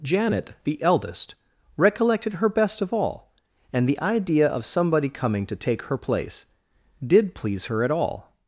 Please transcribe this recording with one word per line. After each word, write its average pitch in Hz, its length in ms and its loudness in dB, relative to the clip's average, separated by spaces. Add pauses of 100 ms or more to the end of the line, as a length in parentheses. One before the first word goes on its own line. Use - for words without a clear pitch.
Janet, 156 520 -2 (100)
the 151 180 -2
eldest, 156 540 0 (420)
recollected 208 580 2
her 202 140 2
best 214 320 0
of 190 120 -2
all, 185 380 -4 (400)
and 123 160 2
the 139 140 0
idea 175 460 2
of - 180 -2
somebody 160 440 2
coming 104 360 0
to 101 100 -6
take 113 280 -2
her 135 140 -4
place - 500 -4 (600)
did 185 300 4
please 98 300 -4
her 113 180 -2
at 127 80 0
all. 151 420 -4 (140)